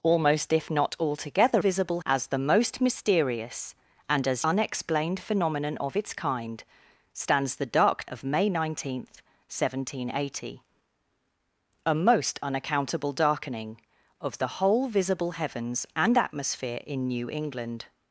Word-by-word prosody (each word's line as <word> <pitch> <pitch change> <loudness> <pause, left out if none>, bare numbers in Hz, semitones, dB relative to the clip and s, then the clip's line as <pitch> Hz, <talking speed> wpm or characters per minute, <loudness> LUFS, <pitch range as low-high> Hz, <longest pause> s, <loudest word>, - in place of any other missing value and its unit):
"Almost 160 -3 +4
if 160 0 +2
not 150 -2 +1
altogether 150 - +3
visible, 185 -3 +1
as 135 -2 +1
the 135 - -1
most 205 - +3
mysterious 155 - 0 0.3
and 145 -2 +2
as 130 +1 +1
unexplained 165 -1 0
phenomenon 160 -7 -1
of 140 +3 -4
its 205 +1 -2
kind,... 115 -6 -4 0.5
stands 135 -2 +1
the 140 - -3
dark - - +3
of - - -11
May 155 +10 +2
nineteenth, 155 -6 -4 0.3
seventeen 130 -1 -3
eighty, 140 0 -5 1.2
a 160 - +4
most 210 +8 +4
unaccountable 140 +1 -2
darkening 130 -8 -1 0.4
of - - -5
the - - -4
whole 225 +8 +4
visible 190 -4 +1
heavens 125 -8 -4
and 240 +10 +5
atmosphere 135 - -2
in 130 -3 -4
New 120 -1 -3
England." 125 -7 -6
150 Hz, 125 wpm, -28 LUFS, 130-170 Hz, 1.2 s, and